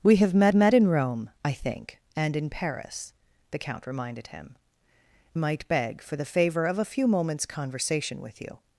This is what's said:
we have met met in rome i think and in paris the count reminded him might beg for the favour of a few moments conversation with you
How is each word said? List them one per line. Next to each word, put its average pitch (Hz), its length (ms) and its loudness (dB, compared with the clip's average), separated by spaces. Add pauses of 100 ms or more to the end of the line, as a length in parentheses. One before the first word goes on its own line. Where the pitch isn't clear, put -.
we 214 140 8
have 190 160 4
met 202 220 6
met 208 220 6
in 226 140 8
rome 127 420 0 (140)
i 147 80 -2
think - 480 -8 (160)
and 151 200 -2
in 151 140 -4
paris - 640 -8 (380)
the 151 80 -8
count - 260 -10
reminded 120 420 -10
him 80 280 -16 (800)
might 156 320 -4
beg 123 340 -2
for - 140 -8
the 147 80 -6
favour 165 420 0
of 185 120 -2
a 214 60 -2
few 269 220 -2
moments 165 400 0
conversation 143 760 -6
with - 200 -16
you - 200 -14 (180)